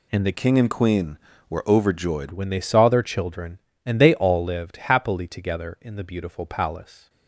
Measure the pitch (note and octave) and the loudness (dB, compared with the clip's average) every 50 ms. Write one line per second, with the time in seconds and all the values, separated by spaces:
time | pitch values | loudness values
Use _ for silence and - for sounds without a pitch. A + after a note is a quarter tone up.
0 | _ _ - G#2 F#2+ G2 F2+ - - B2+ C3 C3 B2 A2 - - B2 A2+ G#2+ G2 | _ _ -4 0 0 -2 -2 0 0 2 4 4 2 2 0 0 2 2 4 2
1 | F2+ D2+ D2 _ _ _ _ _ _ _ D#2+ E2 - - G#2 A2 G#2 G2+ F2+ E2 | 0 -4 -10 _ _ _ _ _ _ _ -8 -6 2 4 4 4 4 2 -2 -2
2 | F2 F2 D#2+ D2 C#2+ D2 F2 F2 G2 G2 F#2+ F#2+ - - - A2 A2+ A#2+ B2 B2 | -4 -4 -4 -4 -6 -8 -8 -8 -6 -4 -4 -6 -4 2 4 6 6 6 4 2
3 | A#2+ - - G2+ F2 F2+ E2+ F2 F2 E2+ F2 - _ _ _ _ _ B2+ A#2 A2+ | 0 -2 -6 -6 -6 -6 -8 -10 -10 -12 -12 -16 _ _ _ _ _ -4 2 6
4 | C#3 D#3+ E3 - F#2+ F#2 F2+ E2+ F2 F2+ F2 F2 E2+ E2+ - - - - C3 B2 | 6 6 6 4 2 2 2 0 -2 -4 -4 -6 -8 -10 -14 -16 0 0 0 2
5 | - A#2 G2 F2+ F2+ F2 - - F2 F2+ E2 E2+ E2+ E2+ E2+ _ _ A#2+ G#2 G2+ | 2 -2 -4 -4 -4 -8 -12 -10 -8 -6 -6 -6 -8 -12 -14 _ _ -14 -10 -10
6 | F#2+ - F2+ F2 - E2+ _ - F2 - - - F2+ D#2 E2 F2 - - - - | -10 -10 -10 -10 -10 -10 _ -10 -10 -8 -4 -4 -4 -4 -4 -10 -16 -20 -20 -20
7 | _ _ _ _ _ | _ _ _ _ _